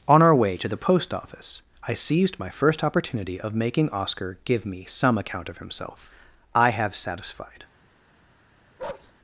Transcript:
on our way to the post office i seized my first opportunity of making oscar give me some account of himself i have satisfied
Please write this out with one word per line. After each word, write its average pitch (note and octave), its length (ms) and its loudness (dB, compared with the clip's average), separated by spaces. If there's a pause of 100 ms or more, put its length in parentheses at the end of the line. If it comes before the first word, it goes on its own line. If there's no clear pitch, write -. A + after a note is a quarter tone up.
on D#3 160 8
our E3 120 8
way G2+ 220 2
to - 100 -6
the G2+ 100 -4
post - 360 2
office - 480 -10 (260)
i A#2+ 60 -4
seized F3 460 0
my F#2 100 -8
first D#3 340 0
opportunity G2+ 560 -2
of G#2 140 -6
making A#2+ 360 0
oscar G2 560 -4
give A#2+ 200 0
me F#2 220 -8
some B2 300 2
account F#2+ 300 -6
of F2 120 -14
himself - 500 -8 (460)
i A#2+ 160 6
have G#2+ 240 -4
satisfied - 640 -8 (1600)